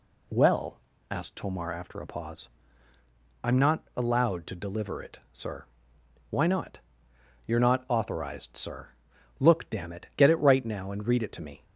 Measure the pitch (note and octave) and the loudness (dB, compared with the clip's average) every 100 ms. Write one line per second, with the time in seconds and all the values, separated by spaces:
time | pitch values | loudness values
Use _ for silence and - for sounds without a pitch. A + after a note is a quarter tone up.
0 | _ _ _ A2 D3+ D3 D#2 - _ _ | _ _ _ 4 4 4 -4 -12 _ _
1 | _ G2+ - - G2+ F#2 E2+ E2+ F2+ - | _ -6 -6 -6 -6 -4 -4 -6 -8 -10
2 | E2+ F2 E2 D#2+ - _ _ _ _ _ | -8 -8 -8 -12 -14 _ _ _ _ _
3 | _ _ _ _ A#2 B2+ C#3+ D#3 _ - | _ _ _ _ 2 4 4 2 _ -4
4 | A#2+ A#2+ A#2+ F2+ E2+ F2+ G2+ G#2 G2 D2+ | 0 2 2 -2 -6 -6 -4 -4 -4 -6
5 | - - _ - - C#2 - _ _ _ | -10 -16 _ -8 -8 -8 -14 _ _ _
6 | _ _ _ A2+ E3+ F#3 - - _ _ | _ _ _ 0 2 0 -4 -16 _ _
7 | _ _ _ _ - A#2 B2 B2+ - A#2+ | _ _ _ _ -2 4 4 2 0 -2
8 | G#2+ E2+ C#2+ C#2+ - - - C#2+ - _ | 0 -4 -6 -8 -10 -6 -6 -8 -16 _
9 | _ _ _ _ C#3+ E3 - G#2 F2 E2+ | _ _ _ _ 4 4 -2 -8 -8 -12
10 | - - C#3+ E3 C#3+ C3+ A2+ G2+ F#2+ G2+ | -16 4 6 6 4 4 0 -6 -6 -4
11 | G#2+ B2 G#2+ - D2+ C#2+ _ | 0 0 0 -6 -12 -14 _